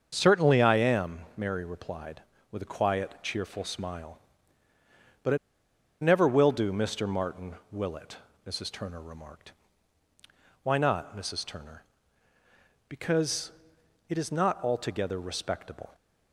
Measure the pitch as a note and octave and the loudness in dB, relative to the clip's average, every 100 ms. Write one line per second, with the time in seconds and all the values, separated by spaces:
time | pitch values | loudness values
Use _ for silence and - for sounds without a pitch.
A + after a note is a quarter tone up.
0 | _ - F3+ G3 D3 C3 A#2 A2 B2 A#2 | _ 4 6 8 6 8 6 6 4 2
1 | E2+ E2+ E2+ - G2+ F#2 F2 F2 - E2 | 0 -8 -14 -6 -4 -4 -6 -10 -10 -10
2 | D#2 - _ _ _ G#2 F#2+ - G2+ G2 | -10 -16 _ _ _ -10 -10 0 2 2
3 | F#2+ - - G#2 F#2 G#2 F#2 - F#2 F2 | -2 -8 -8 -6 -6 -8 -8 -6 -8 -8
4 | D#2+ E2 _ _ _ _ _ _ _ _ | -12 -18 _ _ _ _ _ _ _ _
5 | _ _ B2+ C#3+ _ _ _ _ _ _ | _ _ -2 -2 _ _ _ _ _ _
6 | D#3 F#3 E3 B2+ C#3+ B2+ G#2 G2 G#2+ - | 4 6 6 8 6 4 0 0 -2 -2
7 | G2+ F#2+ F#2 F2+ F2+ E2+ _ G#2 G2 D#2 | -2 -2 -2 -6 -12 -14 _ -6 -6 -6
8 | - - _ _ - - F#2 - F#2+ E2+ | -14 -20 _ _ -12 -10 -8 -8 -10 -10
9 | E2 D#2+ D2+ D2+ - _ _ _ _ _ | -14 -14 -16 -18 -20 _ _ _ _ _
10 | _ _ - _ _ _ C3+ C#3 C#3+ F#2 | _ _ -20 _ _ _ 0 2 2 0
11 | - G#2 - F2 - E2+ D2+ D#2 _ _ | -4 -10 -8 -8 -10 -12 -16 -20 _ _
12 | _ _ _ _ _ _ _ _ _ C#3+ | _ _ _ _ _ _ _ _ _ -10
13 | - E3 D3+ - - - - _ _ _ | 0 2 2 -4 -8 -16 -20 _ _ _
14 | _ E3 D3+ D3+ F#3 - B2 A#2+ - G2 | _ -4 -2 0 0 0 -2 -2 -2 -2
15 | F#2+ F#2+ F2+ - - F2+ - D2+ - _ | -2 -4 -6 -6 -4 -6 -6 -16 -16 _
16 | _ _ _ | _ _ _